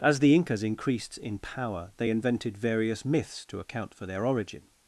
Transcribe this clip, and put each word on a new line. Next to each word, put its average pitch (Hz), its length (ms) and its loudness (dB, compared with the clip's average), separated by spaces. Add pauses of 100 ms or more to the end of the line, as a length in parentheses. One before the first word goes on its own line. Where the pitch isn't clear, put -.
As 147 160 4
the 143 160 8
Incas 143 300 4
increased 110 560 -2
in 110 180 -6
power 98 640 -8
they 117 120 0
invented 113 480 0
various 110 480 0
myths 139 420 -2
to 98 120 -10
account 101 340 -8
for - 140 -12
their 95 180 -4
origin. 123 440 -2 (180)